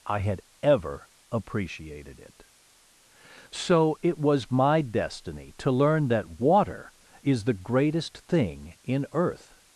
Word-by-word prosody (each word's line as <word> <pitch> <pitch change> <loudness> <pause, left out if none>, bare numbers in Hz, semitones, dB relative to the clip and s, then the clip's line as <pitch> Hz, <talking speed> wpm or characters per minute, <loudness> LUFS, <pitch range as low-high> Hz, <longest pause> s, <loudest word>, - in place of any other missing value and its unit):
I 105 0 -2
had 100 -2 -3 0.2
ever 70 - +1 0.2
appreciated 80 - -8
it. - - -24 1.1
So 160 -3 +3
it 175 -2 0
was 145 -6 +1
my 140 +5 +4
destiny 75 - -6
to 140 - 0
learn 145 +2 +3
that 90 -9 -2
water - - +2 0.3
is 130 -6 +1
the 130 - +1
greatest 130 - -1
thing 80 - -2
in 135 +2 -2
earth. - - -3
125 Hz, 125 wpm, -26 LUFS, -, 1.1 s, my